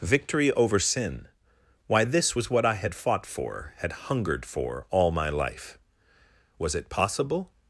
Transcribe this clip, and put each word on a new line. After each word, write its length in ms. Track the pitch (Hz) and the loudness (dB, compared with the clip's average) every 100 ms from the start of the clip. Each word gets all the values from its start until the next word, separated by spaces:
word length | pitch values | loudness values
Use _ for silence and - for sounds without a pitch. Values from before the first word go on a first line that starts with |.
Victory 500 | 87 139 - 156 143 | 0 0 0 0 6
over 260 | - 117 101 | 8 8 4
Sin! 480 | - 131 101 62 - _ _ _ _ _ | 2 -2 -4 -8 -14 _ _ _ _ _
Why, 200 | - 110 | 0 2
this 300 | 117 165 170 | 4 2 0
was 160 | 123 117 | -2 0
what 140 | 120 | 2
I 120 | 113 107 | 2 0
had 200 | 98 - | -6 -4
fought 300 | - 101 - | -2 -2 -4
for, 480 | - 60 50 - - | -8 -8 -8 -14 -10
had 280 | - - - | -10 -8 -6
hungered 400 | 135 90 65 - | -4 -2 -4 -6
for, 400 | 76 62 62 - | -6 -6 -8 -2
all 200 | 92 87 | 2 2
my 180 | 80 76 | 2 -2
life! 480 | 73 65 - - - _ _ _ _ _ _ _ _ | -2 -4 -6 -18 -20 _ _ _ _ _ _ _ _
Was 180 | 82 85 | -4 -4
it 140 | - | -6
possible? 600 | - 98 - 139 165 190 _ | -2 0 0 -2 -4 -6 _